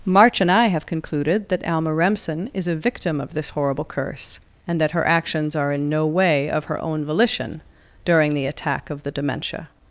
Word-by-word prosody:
March 200 Hz, +4 st, +7 dB
and 180 Hz, -1 st, +4 dB
I 230 Hz, +5 st, +6 dB
have 165 Hz, -7 st, -1 dB
concluded 160 Hz, +5 st, -2 dB
that 180 Hz, -2 st, -2 dB
Alma 160 Hz, -1 st, 0 dB
Remsen 175 Hz, +2 st, 0 dB
is 185 Hz, -2 st, -3 dB
a 170 Hz, -, 0 dB
victim 160 Hz, -, -2 dB
of -, -, -10 dB
this 155 Hz, -1 st, -2 dB
horrible 140 Hz, -3 st, -2 dB
curse -, -, -3 dB, 0.3 s
and 170 Hz, -1 st, -1 dB
that 155 Hz, -1 st, +2 dB
her 165 Hz, 0 st, 0 dB
actions 160 Hz, -2 st, +1 dB
are 145 Hz, -1 st, 0 dB
in 145 Hz, 0 st, -1 dB
no 155 Hz, +1 st, +1 dB
way 155 Hz, -4 st, +3 dB
of 155 Hz, 0 st, -2 dB
her -, -, -4 dB
own 155 Hz, -2 st, -3 dB
volition 160 Hz, 0 st, 0 dB, 0.4 s
during 155 Hz, -4 st, +4 dB
the 140 Hz, -2 st, -1 dB
attack 140 Hz, +1 st, -3 dB
of 145 Hz, -1 st, -7 dB
the 140 Hz, -, -5 dB
dementia." 140 Hz, -1 st, -4 dB
155 Hz, 200 wpm, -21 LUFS, 150-175 Hz, 0.4 s, March